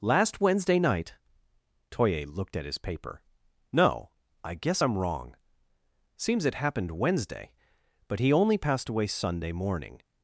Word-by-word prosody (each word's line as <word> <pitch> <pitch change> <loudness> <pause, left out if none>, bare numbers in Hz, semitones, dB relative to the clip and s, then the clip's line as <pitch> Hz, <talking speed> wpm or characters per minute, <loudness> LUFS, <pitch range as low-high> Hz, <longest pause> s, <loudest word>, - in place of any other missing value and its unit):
"Last 200 - +3
Wednesday 185 -2 +4
night!" 105 - +1 0.8
Toye 95 -11 +1
looked 90 +7 -8
at 70 - -4
his 75 - -5
paper. - - -9 0.5
"No, - - +4 0.3
I 85 - -7
guess 175 - 0
I'm 130 - +2
wrong. 80 -10 -4 0.8
Seems 230 0 0
it - - +2
happened 95 - -3
Wednesday, - - -1 0.5
but - - -4
he 130 +3 +4
only 205 +7 +5
passed 135 -7 -1
away 110 -2 -1
Sunday 85 -4 -3
morning." 90 -3 -5
110 Hz, 140 wpm, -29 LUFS, -, 0.8 s, only